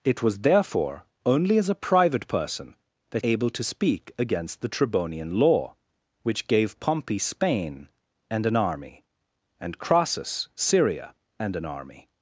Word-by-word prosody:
It 130 -3 0
was 105 -3 +1
therefore 195 - +2 0.2
only 170 - +4
as 205 -2 +2
a 200 - +2
private 185 -3 +3
person - - -4 0.4
that - - -3
able 115 0 +2
to - - -6
speak - - -1
against 85 -9 -3
the - - -3
Trebonian 80 0 -2
Law - - +4 0.5
which 115 -2 -2
gave 110 -1 +2
Pompey 155 -10 -2
Spain 85 - -2 0.4
and 110 0 -1
an 115 - +2
army, 100 -10 -2 0.6
and 85 0 -8
Crassus 170 -2 +1
Syria - - +2 0.2
and 105 -4 -4
an 80 - -6
army. 70 -3 -11
110 Hz, 140 wpm, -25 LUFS, -, 0.6 s, only